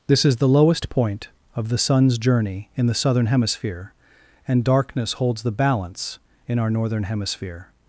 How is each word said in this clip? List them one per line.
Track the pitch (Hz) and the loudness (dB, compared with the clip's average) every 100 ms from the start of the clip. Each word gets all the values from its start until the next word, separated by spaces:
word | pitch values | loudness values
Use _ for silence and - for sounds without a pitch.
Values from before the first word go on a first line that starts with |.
| - | 2
This | 139 | 2
is | 147 120 | 4 2
the | 131 | 4
lowest | 139 156 165 - | 6 4 2 -2
point | - 110 101 - _ _ | -2 -2 -4 -12 _ _
of | - 113 | -8 -4
the | 120 | -2
Sun's | - 131 131 120 | 2 4 4 4
journey | 117 123 104 95 - | 2 2 0 -6 -10
in | - 120 | -2 -2
the | |
southern | 113 143 123 113 | 0 0 2 2
hemisphere, | 131 110 - 110 87 101 _ _ _ _ _ - | 2 0 -4 -6 -8 -14 _ _ _ _ _ -2
and | 127 | 0
darkness | 120 131 131 135 113 | 2 2 0 -4 -6
holds | - 123 110 | -2 -2 -2
the | 120 | -4
balance | 107 139 120 87 90 - - _ _ - | 0 0 0 -4 -10 -12 -14 _ _ -4
in | 120 | -2
our | 110 | 0
northern | 110 113 110 | 0 -2 -4
hemisphere. | 95 110 98 - 95 85 90 _ | -4 -4 -6 -8 -10 -12 -18 _